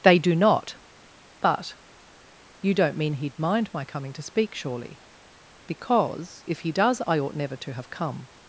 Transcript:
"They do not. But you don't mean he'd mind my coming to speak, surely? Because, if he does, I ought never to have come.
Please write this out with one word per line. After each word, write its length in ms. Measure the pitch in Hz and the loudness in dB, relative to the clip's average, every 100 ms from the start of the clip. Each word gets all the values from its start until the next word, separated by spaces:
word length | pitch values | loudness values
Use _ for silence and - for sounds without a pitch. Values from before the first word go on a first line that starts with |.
"They 140 | 196 175 | 8 8
do 180 | 175 | 4
not. 420 | 165 208 151 - - - - - - - - | 4 4 2 -2 -16 -20 -20 -20 -20 -20 -2
But 340 | 185 - - - - - - - - - - - | 0 0 -6 -16 -20 -20 -20 -20 -20 -20 -20 -4
you 140 | 190 | 0
don't 240 | 196 160 156 | 4 2 2
mean 160 | 151 | -2
he'd 240 | 143 143 - | -2 -6 -2
mind 320 | 156 220 214 | 0 0 -2
my 140 | 151 | -6
coming 280 | 131 147 139 | -8 -8 -10
to 100 | 135 | -12
speak, 320 | - - 220 | -4 -2 -2
surely? 480 | - 143 120 117 - - - - - - - - | -4 -8 -8 -10 -16 -20 -20 -20 -20 -20 -20 -10
Because, 760 | 165 - 233 151 - 175 - - | -10 2 2 2 -4 -12 -14 -6
if 140 | 165 | -4
he 100 | 165 | -2
does, 320 | 160 226 247 240 | 2 2 2 0
I 120 | 160 | 0
ought 160 | 139 156 | 0 -4
never 200 | 143 139 | -6 -6
to 160 | - | -8
have 160 | 123 - | -10 -10
come. 400 | - 160 127 131 - | -6 -6 -6 -12 -20